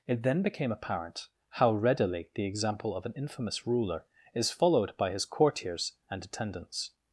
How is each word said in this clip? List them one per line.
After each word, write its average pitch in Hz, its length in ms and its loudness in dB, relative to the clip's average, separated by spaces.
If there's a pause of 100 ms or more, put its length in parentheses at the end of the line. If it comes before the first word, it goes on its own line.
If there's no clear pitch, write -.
It 120 160 0
then 135 180 2
became 143 300 -2
apparent 87 560 -6 (220)
how 117 240 4
readily 101 600 2
the 104 120 -2
example 104 520 -2
of 92 80 -6
an 117 120 -6
infamous 131 500 -6
ruler 113 400 0 (260)
is 117 200 -2
followed 156 440 2
by 98 140 0
his 98 140 -4
courtiers - 720 0 (120)
and 95 160 -8
attendants. - 680 -8 (200)